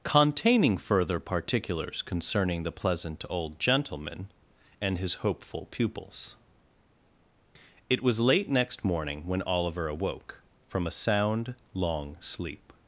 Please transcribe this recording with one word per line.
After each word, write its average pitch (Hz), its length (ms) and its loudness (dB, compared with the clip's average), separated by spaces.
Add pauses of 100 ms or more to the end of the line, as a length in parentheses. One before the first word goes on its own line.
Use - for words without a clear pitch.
CONTAINING 147 760 6
FURTHER 90 400 2
PARTICULARS - 800 -2
CONCERNING 90 640 0
THE 80 80 -2
PLEASANT 85 580 -2
OLD 82 300 -4
GENTLEMAN, 101 720 -2 (480)
AND 98 180 0
HIS 90 180 -2
HOPEFUL 85 560 -4
PUPILS - 680 -6 (1500)
It 127 120 0
was 113 200 2
late 143 280 4
next 127 360 -2
morning 78 420 -2
when 92 140 0
Oliver 87 480 -2
awoke, 78 560 -6 (200)
from 87 220 -2
a 82 40 -4
sound, 110 640 0 (180)
long 80 480 -2
sleep. - 500 -6 (160)